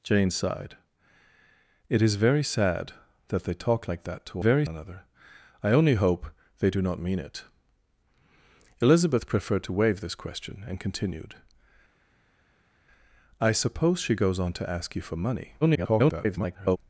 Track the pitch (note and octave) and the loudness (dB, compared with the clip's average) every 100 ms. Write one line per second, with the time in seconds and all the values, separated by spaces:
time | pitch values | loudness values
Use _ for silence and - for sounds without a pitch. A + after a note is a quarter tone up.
0 | - G#2 F#2+ - - - G2 - _ _ | 2 2 2 0 -4 -4 -10 -16 _ _
1 | _ _ _ _ _ _ _ _ _ A2+ | _ _ _ _ _ _ _ _ _ 4
2 | A2 G2+ A2+ D3 C#3+ - G2 E2+ F2 - | 4 4 4 4 0 0 0 0 -8 -14
3 | _ _ _ G2 - F2 - A#2 - F2 | _ _ _ -4 -2 -4 0 -2 -2 -8
4 | - D#2+ - F2+ G#2+ C#3 D3+ D#2+ D#2 F#2 | -8 -12 -10 0 2 2 0 -6 -14 -18
5 | _ _ - - - _ G#2 B2+ D#3+ A2 | _ _ -20 -20 -20 _ 2 4 4 4
6 | G2 F2 - _ _ _ G2 F#2+ F#2 E2+ | 2 0 -6 _ _ _ 0 0 -2 -4
7 | F2 F#2 - - - _ _ _ _ _ | -4 -4 -6 -16 -18 _ _ _ _ _
8 | _ _ _ _ _ _ _ _ A#2+ E3+ | _ _ _ _ _ _ _ _ 4 6
9 | E3+ A#2+ - G#2 - G2 - F#2+ A2 F#2+ | 4 0 0 -2 0 -2 -2 0 0 0
10 | F2 - - - - - F#2+ F#2 G2 - | -6 -10 -12 -14 -14 -14 -10 -6 -6 -4
11 | G2 D#2+ - - _ _ _ _ _ _ | -6 -6 -12 -20 _ _ _ _ _ _
12 | _ _ _ _ _ _ _ _ _ _ | _ _ _ _ _ _ _ _ _ _
13 | _ _ _ _ A2+ A2 A#2+ - E3 F3+ | _ _ _ _ 0 2 -2 0 0 0
14 | - G#2 F#2+ F#2 F2+ - F#2+ F2 - - | -2 0 2 0 -2 -4 -6 -6 -6 -10
15 | - E2 G2 A#2+ - - D#3+ D3 F2+ A2 | -8 -6 -4 -6 -10 -2 0 0 2 4
16 | C#3+ - G#2+ F2+ F2+ - G2 F#2 | 2 2 -4 -2 -6 -2 -2 0